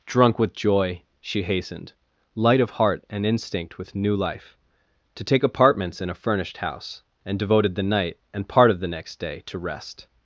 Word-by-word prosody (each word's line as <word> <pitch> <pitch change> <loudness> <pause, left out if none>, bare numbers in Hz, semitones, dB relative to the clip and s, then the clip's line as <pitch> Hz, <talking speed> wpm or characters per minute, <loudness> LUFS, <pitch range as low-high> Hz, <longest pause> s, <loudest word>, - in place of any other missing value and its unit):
Drunk 125 -2 +4
with 110 - +1
joy, 95 -4 +1 0.2
she 100 - -3
hastened, 90 0 -5 0.4
light 115 +3 +5
of 120 -4 +2
heart 110 -4 +1
and 105 0 -4
instinct 105 -6 -3
with 95 +2 -12
new 100 +1 0
life, 95 -5 -5 0.6
to - - -9
take 135 -2 +2
apartments 125 -10 +3
in 90 - -4
a 90 - -6
furnished 95 -2 -3
house, - - -8 0.2
and 100 +1 -4
devoted 105 -2 +3
the 100 - -2
night 100 -4 0 0.2
and 100 -1 -6
part 125 -3 +7
of 95 - -4
the 95 - -4
next 85 -2 -9
day - - -8
to - - -9
rest. - - -9
100 Hz, 185 wpm, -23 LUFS, 95-110 Hz, 0.6 s, part